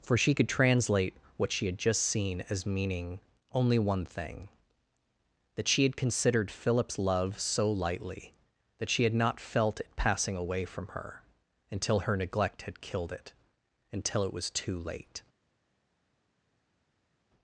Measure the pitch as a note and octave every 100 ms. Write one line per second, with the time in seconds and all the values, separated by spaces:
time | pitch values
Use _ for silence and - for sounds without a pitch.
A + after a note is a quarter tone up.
0 | - B2+ - C#3+ C#3+ - B2+ B2 A#2 G2+
1 | F#2 - - - G2+ - G2 F2+ A2+ G#2+
2 | - A2+ G2 F2+ - G2 G2+ F#2+ F#2+ F2+
3 | F2 F2+ _ _ _ C3 B2 A#2 G2+ F#2+
4 | E2+ - - - F#2+ _ _ _ _ _
5 | _ _ _ _ _ - G#2+ - C3+ -
6 | B2 - B2+ A#2 G2+ - - A#2+ - -
7 | F#2+ F#2 F#2+ G#2+ - - G#2+ G2+ F2 F2+
8 | G2 - - _ _ _ _ _ A2 -
9 | A#2 A2+ A#2 - - A#2+ G#2+ - - -
10 | A2+ G2 - F#2 F2 F#2 F2+ - F#2 -
11 | - - _ _ _ _ _ G2+ - G#2+
12 | G2+ G2 F2+ G#2+ F#2+ - - - - A#2+
13 | - F2+ - _ _ _ _ _ _ G2+
14 | - A2 F#2+ G2 - - - F2+ E2 -
15 | - - _ _ _ _ _ _ _ _
16 | _ _ _ _ _ _ _ _ _ _
17 | _ _ _ _